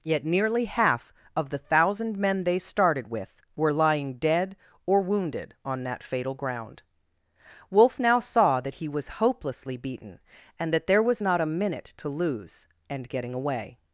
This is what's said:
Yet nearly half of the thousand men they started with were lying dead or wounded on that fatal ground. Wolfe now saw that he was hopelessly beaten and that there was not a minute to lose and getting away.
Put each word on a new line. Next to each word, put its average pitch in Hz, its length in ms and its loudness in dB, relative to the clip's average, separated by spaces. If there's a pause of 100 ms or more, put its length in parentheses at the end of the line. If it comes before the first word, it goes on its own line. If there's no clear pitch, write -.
Yet 156 220 -2
nearly 214 400 0
half 196 480 0 (220)
of 143 140 -2
the 143 80 -6
thousand 196 600 0
men 196 260 0
they 180 160 0
started 160 500 0
with 110 320 -8 (140)
were 151 180 0
lying 147 420 0
dead 170 400 0 (300)
or 196 160 4
wounded 180 640 -4
on 131 200 -4
that 127 200 -6
fatal 131 300 -4
ground. 127 480 -8 (880)
Wolfe 226 300 6
now 240 200 4
saw 165 420 4
that 135 140 -6
he 160 120 -8
was 147 320 -6
hopelessly 135 580 -2
beaten 120 420 -10 (380)
and 160 160 -2
that 160 140 0
there 208 160 6
was 233 180 2
not 180 220 2
a 156 40 2
minute 160 520 -4
to 147 120 -6
lose 139 580 -4 (220)
and 131 200 -8
getting 123 240 -6
away. 127 460 -6 (140)